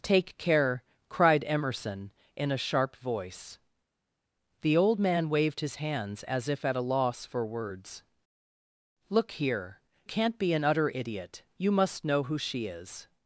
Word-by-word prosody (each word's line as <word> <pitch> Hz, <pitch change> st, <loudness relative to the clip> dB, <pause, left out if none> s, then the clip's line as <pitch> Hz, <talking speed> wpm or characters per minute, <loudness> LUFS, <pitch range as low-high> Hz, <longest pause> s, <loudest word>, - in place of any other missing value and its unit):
"Take 185 Hz, -2 st, +3 dB
care!" 140 Hz, -7 st, +3 dB, 0.3 s
cried 165 Hz, -4 st, +6 dB
Emerson, 115 Hz, -9 st, -3 dB, 0.2 s
in 145 Hz, 0 st, -2 dB
a 135 Hz, -, +1 dB
sharp 130 Hz, +1 st, 0 dB
voice. 100 Hz, -7 st, -7 dB, 1.0 s
The 155 Hz, +1 st, +4 dB
old 205 Hz, +4 st, +5 dB
man 170 Hz, -4 st, +2 dB
waved 150 Hz, -1 st, +2 dB
his 150 Hz, -3 st, -4 dB
hands 140 Hz, -10 st, -5 dB
as 130 Hz, 0 st, -3 dB
if 145 Hz, 0 st, -2 dB
at 130 Hz, -2 st, 0 dB
a 125 Hz, 0 st, -2 dB
loss 130 Hz, -2 st, 0 dB
for 120 Hz, -4 st, -3 dB
words. 105 Hz, -4 st, -9 dB, 1.1 s
"Look 225 Hz, +3 st, +2 dB
here! 120 Hz, -, -3 dB, 0.2 s
Can't 225 Hz, +1 st, -1 dB
be 180 Hz, -4 st, +1 dB
an 155 Hz, -2 st, +1 dB
utter 150 Hz, 0 st, +3 dB
idiot. 115 Hz, -8 st, -8 dB, 0.2 s
You 195 Hz, +2 st, +1 dB
must 195 Hz, -4 st, +2 dB
know 145 Hz, -1 st, +2 dB
who 150 Hz, +3 st, -3 dB
she 125 Hz, -5 st, -3 dB
is." 85 Hz, +2 st, -12 dB
140 Hz, 155 wpm, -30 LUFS, 120-160 Hz, 1.1 s, cried